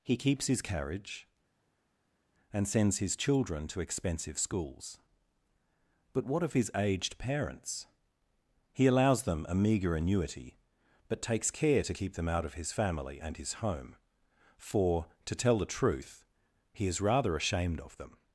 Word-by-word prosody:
He 125 - +1
keeps 140 +1 +2
his 130 -3 +2
carriage, 95 +1 -6 1.2
and 100 -1 0
sends 105 -2 +4
his 95 -2 0
children 105 - +1
to - - -6
expensive 80 -3 -4
schools. - - -3 1.2
But 130 - 0
what 165 +7 0
of 165 - -1
his 125 -6 +2
aged 100 -2 0
parents? 135 +4 -4 0.9
He 135 0 +6
allows 130 0 +6
them 80 -3 -2
a 85 - -4
meagre 100 -3 +3
annuity; 80 -6 -1 0.5
but - - -4
takes 110 -1 +1
care 155 -2 +4
to - - -3
keep 95 -3 -5
them 85 -1 -3
out 85 0 0
of 75 - -10
his 85 -1 -4
family 75 - -2
and - - -8
his - - -4
home, - - -5 0.6
for, 85 -2 +1 0.2
to - - -4
tell 120 -2 +4
the - - -1
truth, - - -1 0.5
he 100 - -3
is 90 -1 0
rather 105 - +3
ashamed 85 0 0
of 70 - -17
them. - - -16
100 Hz, 155 wpm, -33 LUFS, 85-125 Hz, 1.2 s, He